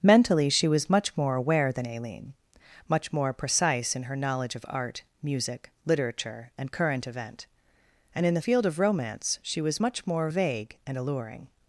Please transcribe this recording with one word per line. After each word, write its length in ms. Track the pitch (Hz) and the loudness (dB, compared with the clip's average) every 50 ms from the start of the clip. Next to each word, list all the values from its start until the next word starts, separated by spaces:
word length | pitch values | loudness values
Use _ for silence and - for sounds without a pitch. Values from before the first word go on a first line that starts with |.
| - | 10
Mentally 460 | 196 214 233 233 - 185 156 147 143 | 10 10 10 10 6 4 4 4 4
she 180 | - - - | 2 2 4
was 220 | 156 151 151 - - | 4 4 2 2 4
much 260 | - - - - - | 2 2 2 0 -2
more 200 | - 143 135 131 | -2 0 0 0
aware 360 | 127 123 147 160 156 139 131 | 0 2 2 2 4 2 2
than 160 | 123 127 123 | 0 -2 -6
Aileen, 460 | 120 117 117 120 113 92 - - 135 139 _ _ _ _ _ _ - - - - | -6 -6 -8 -8 -10 -10 -12 -14 -16 -18 _ _ _ _ _ _ -20 -20 -20 -4
much 260 | - 165 156 - - - | -2 -2 -2 0 -2 -2
more 200 | 151 139 135 127 | 0 0 -2 -2
precise 640 | - - 131 - - 180 165 135 120 117 - - | -4 -4 -2 0 2 2 2 2 0 -2 -4 -4
in 80 | 127 127 | -4 -6
her 120 | 123 135 | -6 -6
knowledge 400 | 135 139 135 131 131 127 120 - | -4 -2 -2 -2 -2 -4 -6 -6
of 100 | 123 - | -10 -10
art, 360 | - - 135 123 120 - - - _ _ _ | -8 -6 -6 -6 -6 -8 -12 -16 _ _ _
music, 500 | - 147 139 131 120 - 120 - - - _ _ _ | -4 -4 -2 -2 -2 -4 -6 -10 -14 -20 _ _ _
literature, 680 | 156 165 147 131 120 117 - - 113 110 117 117 - _ | 0 0 2 0 -4 -4 -6 -10 -10 -12 -12 -16 -16 _
and 140 | - 139 135 | -8 -8 -8
current 340 | - - 170 156 135 127 - | -2 -2 -2 0 0 -2 -6
event; 400 | 131 117 127 117 104 - - - _ _ _ _ _ _ _ _ _ _ _ _ _ _ | -8 -10 -10 -10 -10 -12 -18 -20 _ _ _ _ _ _ _ _ _ _ _ _ _ _
and 100 | 170 175 | 0 0
in 80 | 175 170 | 2 2
the 80 | 170 | 0
field 260 | - 240 240 247 220 | 0 2 2 2 2
of 140 | 185 151 165 | 0 0 2
romance 600 | 196 208 208 165 123 110 107 - - - - - - | 0 2 2 0 -2 -4 -8 -8 -6 -6 -6 -6 -8
she 180 | - - 165 | -6 -4 -2
was 220 | 151 156 147 - | -2 -2 -2 0
much 260 | 214 247 - - - | -2 -2 -4 -6 -6
more 220 | 185 170 165 160 | -4 -2 -2 -2
vague 500 | 156 156 190 190 156 123 110 107 - - _ _ | -2 0 0 0 0 -2 -4 -8 -10 -16 _ _
and 120 | - 135 131 | -8 -6 -4
alluring. 500 | 127 139 143 131 113 110 120 123 - - _ _ _ | -4 -4 -4 -4 -6 -8 -12 -16 -18 -20 _ _ _